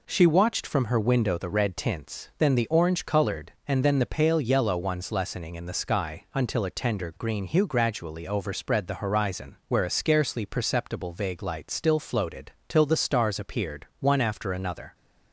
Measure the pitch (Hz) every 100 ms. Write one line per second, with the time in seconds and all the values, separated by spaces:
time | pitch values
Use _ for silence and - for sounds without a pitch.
0 | - - 170 160 226 - - 139 113 120
1 | 104 123 107 85 90 101 101 - 127 82
2 | 69 - - _ 147 127 117 160 175 180
3 | - 151 123 80 - _ - 135 139 143
4 | 120 - 156 160 117 135 110 90 92 90
5 | 87 104 90 92 82 85 87 87 - 107
6 | 80 78 _ 135 127 123 92 - 123 104
7 | 87 - 113 107 95 170 202 123 117 107
8 | 82 80 85 104 95 92 - 117 90 98
9 | 101 107 104 92 78 - _ 120 90 -
10 | - 151 147 - 101 - - 123 - 101
11 | 90 90 98 90 95 82 - - 160 156
12 | - 117 85 - - - _ 151 147 151
13 | - 131 110 104 107 120 85 73 - _
14 | 135 139 113 104 98 92 92 87 - _
15 | _ _ _